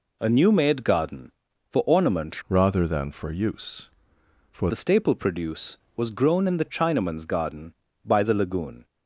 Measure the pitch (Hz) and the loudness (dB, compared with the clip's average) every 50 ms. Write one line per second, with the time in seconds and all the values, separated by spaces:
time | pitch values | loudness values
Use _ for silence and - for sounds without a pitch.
0 | _ _ _ _ 107 110 117 127 165 214 220 180 143 147 156 127 113 - 95 82 | _ _ _ _ 0 2 4 6 6 6 4 4 4 2 0 0 2 2 2 2
1 | 80 76 - 65 62 - _ _ _ _ _ _ _ _ - 131 - - 156 185 | 0 -4 -8 -14 -16 -18 _ _ _ _ _ _ _ _ -2 -2 2 4 4 4
2 | 185 139 98 82 78 80 - - - _ 98 92 95 98 98 95 87 80 82 73 | 4 2 0 0 -4 -6 -10 -14 -6 _ 2 4 4 4 4 2 0 2 0 -2
3 | 69 73 - - - 78 80 87 107 104 - - - - - - - _ _ _ | -4 -6 -8 -8 -8 -6 -4 -2 -2 -2 -4 -6 -12 -14 -14 -16 -18 _ _ _
4 | _ _ _ _ _ _ _ _ _ _ _ - - 87 110 - - - 190 214 | _ _ _ _ _ _ _ _ _ _ _ -2 -2 -2 -2 -2 0 2 2 2
5 | 214 165 131 - - 98 85 85 85 80 78 - - - - _ _ _ _ - | 2 2 -2 0 -2 -4 -2 -2 -6 -6 -6 -8 -10 -12 -12 _ _ _ _ -6
6 | 120 113 104 95 127 151 170 185 196 190 180 165 156 - - - 165 165 160 127 | -6 -6 -2 0 2 2 2 2 0 0 0 -2 -4 -6 -2 -2 -2 0 0 0
7 | 95 90 80 80 80 80 92 85 80 78 78 76 80 85 _ _ _ _ _ _ | 0 -2 -4 -6 -6 -4 -4 -2 -2 -4 -6 -10 -16 -18 _ _ _ _ _ _
8 | _ 110 110 104 104 110 107 101 101 92 95 90 80 67 58 60 60 _ _ _ | _ 2 2 2 4 2 0 0 0 -2 -2 -4 -6 -6 -12 -18 -20 _ _ _
9 | _ | _